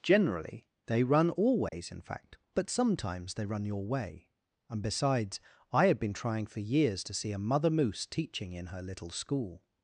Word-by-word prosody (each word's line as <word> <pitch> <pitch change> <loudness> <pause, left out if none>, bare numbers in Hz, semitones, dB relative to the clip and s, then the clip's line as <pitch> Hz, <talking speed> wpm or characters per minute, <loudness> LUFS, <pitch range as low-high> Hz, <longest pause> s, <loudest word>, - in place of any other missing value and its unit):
Generally 175 - +3 0.2
they 115 +2 +3
run 150 +6 +6
always, 220 +10 +1
in - - -12
fact - - -12 0.2
but - - 0
sometimes 95 - 0
they 110 - -4
run 105 0 -4
your 100 -1 -4
way. 130 +1 -5 0.4
And 110 -3 -5
besides, 115 -2 +1 0.3
I - - +7
had - - +5
been 110 -3 -1
trying 110 0 -3
for 110 - -9
years 110 -2 +2
to 105 - -9
see 105 +2 -2
a 100 - -5
mother 140 +11 +2
moose 150 - +1
teaching 105 - -5
in 90 0 -9
her 90 0 -9
little 90 -2 -10
school. 95 -3 -4
110 Hz, 185 wpm, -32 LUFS, 95-145 Hz, 0.4 s, I